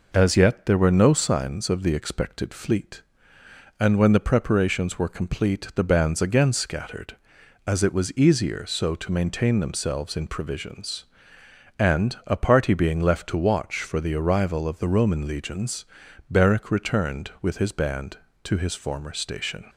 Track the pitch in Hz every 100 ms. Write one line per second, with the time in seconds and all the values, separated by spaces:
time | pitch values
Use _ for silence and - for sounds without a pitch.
0 | _ 95 92 95 92 - - 95 92 90
1 | 117 151 - 85 67 71 - 92 92 73
2 | - - - - - - - 107 - -
3 | _ _ _ - - - - _ 107 101
4 | 107 104 - 123 - 104 95 - 90 -
5 | 87 - 87 - 107 95 - - 90 87
6 | 80 78 92 123 139 123 - 78 - -
7 | - - _ _ _ _ - 98 98 92
8 | 92 - 151 135 87 50 - - 85 80
9 | - 90 87 - 120 117 73 - - 69
10 | 76 82 80 - 76 69 - - - -
11 | - _ _ - - - - - 101 80
12 | 110 - - - - 127 - 90 82 82
13 | 85 82 - 85 92 98 - - - 80
14 | 82 76 80 98 92 80 78 - 90 98
15 | 113 80 73 73 - 87 123 - - -
16 | - - _ 92 92 107 - 107 - 113
17 | 80 69 - - 95 - 98 - 76 67
18 | 67 - _ _ - 95 87 - 73 71
19 | 76 - - - - - -